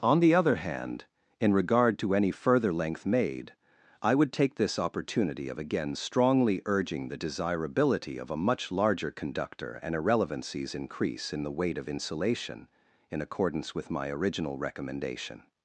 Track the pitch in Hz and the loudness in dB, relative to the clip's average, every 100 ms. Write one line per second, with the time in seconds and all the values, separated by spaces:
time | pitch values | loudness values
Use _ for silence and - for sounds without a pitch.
0 | 117 156 170 170 160 95 87 65 62 60 | 6 6 8 6 4 2 0 -6 -6 -8
1 | - _ _ _ 110 98 90 117 120 104 | -10 _ _ _ 4 4 4 4 4 2
2 | 107 98 98 - 131 127 110 82 80 80 | 0 2 2 2 4 4 4 0 -2 -2
3 | 95 123 90 65 64 - _ _ _ _ | 0 0 0 -4 -12 -18 _ _ _ _
4 | 107 135 147 - 143 - 98 - 87 - | 2 4 2 2 0 2 -2 0 -2 -2
5 | - - 90 69 67 65 76 92 73 69 | -2 0 0 0 -6 -6 -4 -2 -2 -4
6 | - 127 127 135 120 95 - 98 90 76 | -2 2 4 4 4 0 0 0 0 -4
7 | 65 71 80 71 85 87 78 67 143 95 | -6 -6 -6 -2 -2 -2 -2 0 2 0
8 | - 64 64 78 101 127 - 90 107 90 | -4 -10 -6 -2 0 0 -2 2 2 2
9 | 78 - 73 73 69 - 62 60 78 82 | -2 -4 -6 -4 -6 -8 -10 -8 -4 -2
10 | 85 117 85 71 - 71 67 71 67 - | 2 2 0 -4 -6 -8 -6 -6 -10 -2
11 | 95 58 - 76 73 73 90 73 69 73 | -4 -2 -6 -4 -4 -2 -2 -2 -6 -6
12 | - 78 101 117 - 57 - _ _ _ | -6 -2 -2 -2 -6 -12 -16 _ _ _
13 | _ 80 73 - 92 78 - 82 - 78 | _ -8 -6 -2 0 0 -4 -8 -6 -6
14 | 71 71 95 87 76 69 69 - 67 69 | -4 -2 -2 -2 -4 -4 -6 -6 -8 -6
15 | 69 62 - 58 _ _ | -6 -6 -10 -14 _ _